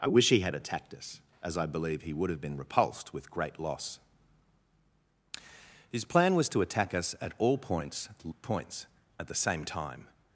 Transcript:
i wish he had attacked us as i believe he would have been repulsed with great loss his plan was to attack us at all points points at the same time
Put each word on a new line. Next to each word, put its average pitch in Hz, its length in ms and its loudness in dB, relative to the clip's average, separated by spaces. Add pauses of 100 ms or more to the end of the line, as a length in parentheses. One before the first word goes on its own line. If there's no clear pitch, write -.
i - 60 0
wish 113 220 8
he 120 100 8
had 90 160 0
attacked 76 400 -6
us - 260 -14 (220)
as 85 140 -4
i 82 100 0
believe 80 340 -2
he 80 120 -6
would 90 180 0
have 78 100 -4
been 71 160 -6
repulsed - 560 0
with 69 160 -10
great 80 300 -4
loss 78 400 -6 (1900)
his 113 140 -4
plan 180 280 6
was 165 160 4
to 110 120 2
attack 92 340 0
us 87 260 -2
at 82 160 -6
all 131 220 4
points 78 500 -4 (320)
points - 460 -6 (320)
at - 80 -8
the - 80 -10
same 82 280 0
time 73 440 -8 (280)